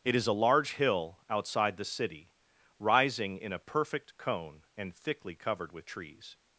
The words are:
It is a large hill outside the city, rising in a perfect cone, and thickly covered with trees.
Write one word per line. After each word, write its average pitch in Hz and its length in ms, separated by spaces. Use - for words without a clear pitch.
It 123 120
is 120 100
a 113 80
large 127 400
hill 92 460
outside 104 480
the 104 80
city, 82 480
rising 107 580
in 98 160
a 87 60
perfect - 580
cone, 80 460
and 95 200
thickly 95 400
covered 90 380
with 80 120
trees. - 540